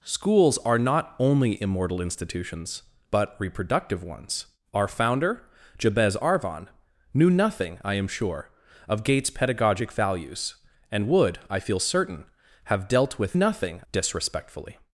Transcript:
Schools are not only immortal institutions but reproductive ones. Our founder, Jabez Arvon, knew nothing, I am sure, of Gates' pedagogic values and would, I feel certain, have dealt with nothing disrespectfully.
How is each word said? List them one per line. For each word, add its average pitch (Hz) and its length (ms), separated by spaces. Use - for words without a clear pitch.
Schools 190 560
are 117 200
not 131 400
only 131 420
immortal 92 400
institutions 87 840
but 104 280
reproductive 95 640
ones. - 440
Our 101 140
founder, 135 600
Jabez 104 400
Arvon, 98 520
knew 160 160
nothing, 180 540
I 101 120
am 98 120
sure, 87 420
of 107 160
Gates' 135 260
pedagogic 113 640
values 92 640
and 104 180
would, 135 320
I 98 100
feel 113 200
certain, 113 460
have 98 220
dealt 127 320
with 107 180
nothing 98 500
disrespectfully. - 920